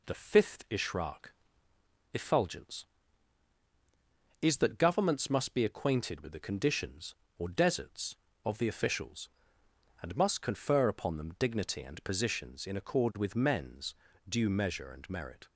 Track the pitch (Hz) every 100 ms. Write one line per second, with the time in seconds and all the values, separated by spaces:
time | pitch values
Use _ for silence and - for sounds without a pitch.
0 | - - - 208 - - - 101 - 95
1 | 78 - - _ _ _ _ _ _ _
2 | _ - - 147 95 - - - - _
3 | _ _ _ _ _ _ _ _ _ _
4 | _ _ _ _ 160 147 117 110 170 175
5 | 190 143 - 135 - - 110 - 143 127
6 | - 80 73 78 - 98 139 143 67 67
7 | - - _ - 87 90 175 - - -
8 | - - _ _ 107 107 113 - 117 -
9 | - - - _ _ _ _ _ _ _
10 | 85 92 196 - - 101 - 143 120 -
11 | 90 78 80 - 127 113 92 - 65 73
12 | - 92 - - 64 65 95 98 - 139
13 | 117 101 101 - 135 110 65 64 - -
14 | - _ - 117 107 98 98 82 67 67
15 | - 92 67 62 -